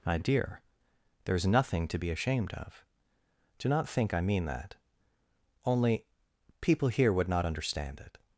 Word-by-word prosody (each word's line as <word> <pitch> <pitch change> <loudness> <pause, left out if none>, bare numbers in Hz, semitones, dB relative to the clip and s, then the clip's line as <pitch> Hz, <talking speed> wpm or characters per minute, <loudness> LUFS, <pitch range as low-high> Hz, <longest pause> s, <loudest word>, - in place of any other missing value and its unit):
"My 85 -1 +1
dear, 130 +9 0 0.6
there 95 - +1
is 90 - 0
nothing 95 -6 +3
to 90 - -3
be 85 0 -3
ashamed 110 +5 -1
of. - - -12 0.7
Do 125 - -2
not 150 +2 +1
think 110 -6 0
I 85 - +1
mean 95 -1 +1
that. 65 -6 -8 0.9
Only, 120 -3 +2 0.6
people 155 -5 +3
here 120 -1 +4
would 90 -2 +1
not 90 -1 +1
understand 75 -3 -4
it." - - -20
95 Hz, 160 wpm, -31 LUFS, 85-125 Hz, 0.9 s, here